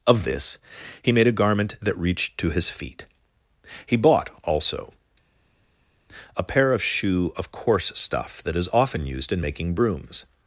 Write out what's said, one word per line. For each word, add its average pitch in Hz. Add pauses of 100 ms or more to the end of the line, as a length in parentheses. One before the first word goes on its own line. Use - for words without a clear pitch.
Of 117
this 69 (440)
he 123
made 117
a 123
garment 104
that 101
reached -
to 85
his 82
feet. - (800)
He -
bought, 117 (140)
also, - (1400)
a -
pair 135
of 113
shoe 90
of -
coarse -
stuff -
that 80
is 87
often 113
used 65
in 90
making 82
brooms. 90 (220)